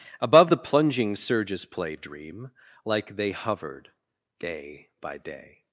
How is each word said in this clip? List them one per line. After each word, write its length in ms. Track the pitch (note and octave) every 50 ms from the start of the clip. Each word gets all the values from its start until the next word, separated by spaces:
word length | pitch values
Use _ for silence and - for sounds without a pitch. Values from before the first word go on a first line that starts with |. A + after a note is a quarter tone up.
| - - - -
Above 320 | B2+ A#2+ D3 D#3+ F3+ E3
the 80 | E3
plunging 580 | - - - - D3 D#3 D3+ B2+ B2 A2+ G#2 G2+
surge's 500 | - - - B2 A2+ G#2+ F#2+ G2 F2+ -
play 300 | _ - - F2 D#2+ D2+
Dream 560 | D2 - C#2+ D2 D2 D#2 D#2+ E2 G#2 B2+ C3 _ _ - - _ _ _
like 300 | A2 G#2+ G#2+ G#2 - G#2+
they 160 | G2+ G#2 G2+
hovered, 600 | F#2 - - A2+ G#2 - E2 D2 C2+ C2+ _ - _ _ _ _ _ _ _ _ _ _
day 500 | F2 F2 E2 D2+ C#2+ D2 D2 C#2+ - _ _ _
by 160 | - D#2 D2
day. 460 | C#2+ _ D#2+ C#2+ C2+ - D2+ _ _ _ _